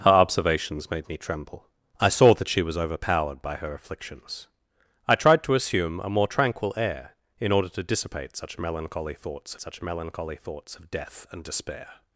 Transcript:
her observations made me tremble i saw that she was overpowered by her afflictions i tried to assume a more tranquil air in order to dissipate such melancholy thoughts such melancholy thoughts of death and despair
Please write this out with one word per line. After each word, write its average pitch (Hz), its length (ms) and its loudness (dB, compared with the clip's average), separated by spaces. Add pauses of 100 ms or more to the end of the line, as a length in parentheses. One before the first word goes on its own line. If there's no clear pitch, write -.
her 98 80 8
observations 85 760 4
made 80 180 -8
me 78 100 -8
tremble - 500 -10 (320)
i 101 100 4
saw 120 240 10
that 98 140 0
she - 140 0
was 82 160 -4
overpowered 80 640 -2
by 73 160 -6
her 76 160 -8
afflictions - 720 -14 (600)
i 117 80 6
tried 156 280 6
to 139 100 0
assume 90 460 0
a 95 100 -8
more 104 180 2
tranquil 117 480 -2
air 87 400 -6 (240)
in 104 120 -2
order 98 180 2
to 92 140 -8
dissipate 82 520 -6
such - 220 -12
melancholy 80 560 -6
thoughts - 460 -12
such - 220 -14
melancholy 82 540 -8
thoughts - 400 -14
of 80 140 -20
death - 420 -10
and 87 120 -12
despair - 440 -10 (280)